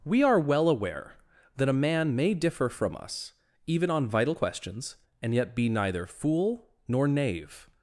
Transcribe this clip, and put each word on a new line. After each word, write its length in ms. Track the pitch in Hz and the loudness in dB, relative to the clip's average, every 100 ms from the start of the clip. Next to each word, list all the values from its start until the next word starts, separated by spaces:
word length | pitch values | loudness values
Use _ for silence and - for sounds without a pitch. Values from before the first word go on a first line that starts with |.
We 200 | 147 233 | 0 2
are 160 | 285 220 | 6 4
well 280 | 147 143 165 | 4 2 4
aware 480 | 131 95 76 - - _ _ _ - | 2 -2 -6 -12 -20 _ _ _ -2
that 120 | 135 | 0
a 40 | |
man 420 | 135 147 165 160 | 2 2 2 0
may 180 | 123 170 | 2 0
differ 360 | 185 165 - 123 | 0 -2 0 -4
from 260 | - 101 | 0 -4
us, 380 | 76 - - - _ _ _ - | -4 -12 -12 -14 _ _ _ -4
even 240 | 165 175 | -2 0
on 160 | 160 123 | 0 2
vital 260 | 110 123 | 2 2
questions, 640 | 160 95 - 95 98 - - _ _ | 0 -4 -4 -12 -12 -14 -16 _ _
and 140 | 117 | 0
yet 220 | 120 120 117 | 0 0 0
be 120 | 117 | 0
neither 380 | 110 98 90 87 | 0 0 -4 -8
fool 640 | - 147 160 202 240 _ _ - | -4 -2 0 0 -2 _ _ -4
nor 220 | 127 143 | 0 2
knave. 600 | 143 135 85 73 - - _ | 0 0 -4 -10 -20 -20 _